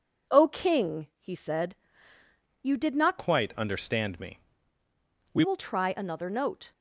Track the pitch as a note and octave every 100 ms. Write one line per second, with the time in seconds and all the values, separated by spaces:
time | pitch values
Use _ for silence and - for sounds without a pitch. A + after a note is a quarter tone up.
0 | _ _ _ C4+ D#4 - F#4 D#4 F3 D#3
1 | D3+ _ - F3 - D#3 F3 - _ _
2 | - - _ _ _ _ C4 C4+ D4+ C4+
3 | D#4+ F#4 - D3+ A2 - G#2+ F#2+ - A2+
4 | G#2+ E2+ F2+ F2+ _ _ _ _ _ _
5 | _ _ _ - F#4+ F#4+ - G3 F#3 F#3+
6 | G3 D#3+ F3+ G#3+ C#4 - - _